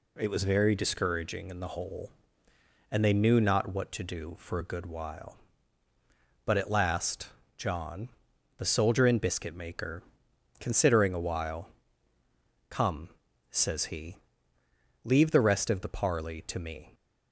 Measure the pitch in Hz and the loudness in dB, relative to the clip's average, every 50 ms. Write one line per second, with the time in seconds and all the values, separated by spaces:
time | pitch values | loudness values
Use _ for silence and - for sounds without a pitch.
0 | _ _ _ - 120 104 98 90 92 98 95 101 104 107 107 98 98 - - - | _ _ _ -6 -4 -2 -2 0 2 4 4 6 6 4 4 2 0 -4 -2 -2
1 | 95 90 85 82 82 - - 90 90 92 90 87 90 - - - 90 92 92 87 | -2 -2 -2 -4 -4 -6 -8 -10 -10 -10 -10 -10 -10 -8 -8 -8 -8 -8 -10 -12
2 | - - - _ _ _ _ _ _ _ _ _ _ _ _ _ _ _ - 107 | -12 -14 -16 _ _ _ _ _ _ _ _ _ _ _ _ _ _ _ 0 2
3 | 107 104 101 101 104 113 120 120 110 101 95 98 - - 92 98 - - - - | 4 4 4 4 6 6 6 6 6 4 2 2 0 -2 -6 -6 -6 -6 -8 -10
4 | 95 92 92 82 78 80 90 - - - 90 85 82 - - 87 87 87 82 80 | -8 -8 -8 -8 -8 -10 -12 -14 -8 -6 -6 -6 -4 -4 -8 -8 -8 -8 -8 -8
5 | 80 78 76 - - - - - _ _ _ _ _ _ _ _ _ _ _ _ | -8 -8 -10 -12 -14 -16 -18 -20 _ _ _ _ _ _ _ _ _ _ _ _
6 | _ _ _ _ _ _ _ _ _ - 107 98 95 95 104 107 95 85 82 85 | _ _ _ _ _ _ _ _ _ 0 0 0 0 0 0 2 2 2 0 -2
7 | - - - - - - - _ _ _ _ - - 104 90 87 80 78 82 87 | -4 -6 -8 -8 -14 -18 -20 _ _ _ _ -6 -4 -4 -4 -4 -6 -10 -10 -10
8 | 117 131 - _ _ _ _ _ _ _ _ _ 98 - - - 107 110 117 135 | -12 -12 -14 _ _ _ _ _ _ _ _ _ -4 -2 2 4 4 4 4 6
9 | 127 123 120 110 - 90 - - - 85 82 87 87 85 85 - 85 82 82 87 | 4 4 4 4 0 -2 -4 -4 -8 -8 -10 -8 -10 -10 -10 -10 -10 -10 -10 -12
10 | - _ _ _ _ _ _ _ _ _ _ - - 127 113 - - 143 120 110 | -14 _ _ _ _ _ _ _ _ _ _ -10 -8 -2 0 4 6 6 8 6
11 | 101 95 90 87 85 85 82 80 80 80 80 82 85 - - _ _ _ _ _ | 6 4 2 -2 -4 -2 -2 -2 -4 -4 -6 -8 -10 -14 -20 _ _ _ _ _
12 | _ _ _ _ _ _ _ _ _ _ _ _ _ _ - - 120 98 82 73 | _ _ _ _ _ _ _ _ _ _ _ _ _ _ -2 0 0 0 0 -4
13 | 82 - - _ _ _ _ _ _ _ - - - - 82 76 - - - 78 | -12 -16 -18 _ _ _ _ _ _ _ -4 -2 -2 -2 -2 -4 -6 -6 -8 -10
14 | 80 85 - - _ _ _ _ _ _ _ _ _ _ _ _ _ _ _ _ | -10 -12 -14 -16 _ _ _ _ _ _ _ _ _ _ _ _ _ _ _ _
15 | _ 120 127 139 156 156 - 139 113 107 101 - - - 107 95 - - - - | _ 2 4 4 4 6 6 6 6 6 4 4 2 -2 -2 -2 -2 -8 -4 -2
16 | - 92 87 82 78 82 82 80 - - - 92 82 82 80 65 64 - - _ | -2 -2 -2 -2 -4 -6 -8 -10 -10 -8 -8 -6 -6 -6 -10 -12 -14 -20 -20 _
17 | _ _ _ _ _ _ | _ _ _ _ _ _